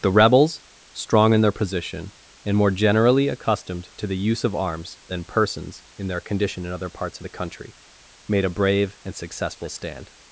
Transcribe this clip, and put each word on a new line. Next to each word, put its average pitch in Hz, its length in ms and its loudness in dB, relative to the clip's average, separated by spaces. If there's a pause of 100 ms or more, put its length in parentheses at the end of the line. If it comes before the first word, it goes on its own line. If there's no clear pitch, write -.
The 98 100 2
rebels, 117 500 6 (320)
strong 110 400 4
in 110 80 4
their 107 100 4
position, 90 600 -6 (340)
and 101 100 0
more 101 140 4
generally 110 580 4
accustomed 104 680 -4
to - 80 -6
the 95 100 -2
use 107 300 0
of 101 100 -2
arms 82 420 -6 (100)
than 87 180 -8
persons 87 580 -4 (140)
in 98 100 -6
their 90 140 -4
condition 95 420 -4
in 90 80 -6
other 90 160 -8
parts - 320 -10
of - 60 -14
the - 140 -14
country, - 360 -10 (540)
made 101 160 2
a 92 60 0
brave 98 540 0
and 98 120 -10
successful 85 520 -8
stand. - 440 -12 (200)